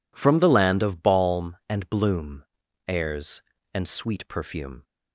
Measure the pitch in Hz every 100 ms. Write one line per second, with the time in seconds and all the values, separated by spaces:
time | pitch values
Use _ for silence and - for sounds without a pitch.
0 | _ - 143 160 185 120 92 95 104 85
1 | 104 95 90 87 85 87 - 104 92 104
2 | 104 90 76 69 _ _ _ _ - 90
3 | 78 76 73 - _ _ _ 98 90 -
4 | 113 101 - 90 78 82 69 65 _ _
5 | _